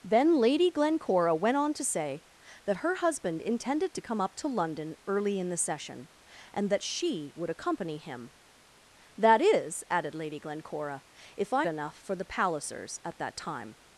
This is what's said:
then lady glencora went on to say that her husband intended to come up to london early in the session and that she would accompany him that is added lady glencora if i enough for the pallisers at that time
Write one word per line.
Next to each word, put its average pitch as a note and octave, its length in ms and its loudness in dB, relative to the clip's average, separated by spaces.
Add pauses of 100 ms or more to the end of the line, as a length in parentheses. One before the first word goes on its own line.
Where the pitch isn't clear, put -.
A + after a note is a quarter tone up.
then C4 340 6
lady D4 340 6
glencora G#3+ 640 4
went A3 220 2
on D4 180 2
to D4+ 80 -6
say D3+ 400 -2 (420)
that G3 120 0
her F4 180 0
husband D#4 460 0
intended C#4 520 -2
to F#3+ 80 -4
come A3 180 -4
up F#3+ 160 -2
to - 120 -6
london D#3+ 480 -2 (120)
early G3+ 320 0
in F3+ 100 -2
the F3 80 -2
session D3 520 -6 (440)
and G#3 160 -2
that G3 140 0
she E3+ 520 -4
would D#3+ 140 -6
accompany E3 480 -4
him B2+ 340 -12 (840)
that A3 240 8
is F#3+ 480 2
added D#3+ 260 0
lady D#3 240 -8
glencora D3+ 640 -8 (340)
if G3+ 160 -2
i C#4 140 2
enough D#3 300 -4
for - 180 -6
the F3+ 100 -6
pallisers - 800 -4
at F3 140 -10
that - 180 -6
time A#2 400 -10 (220)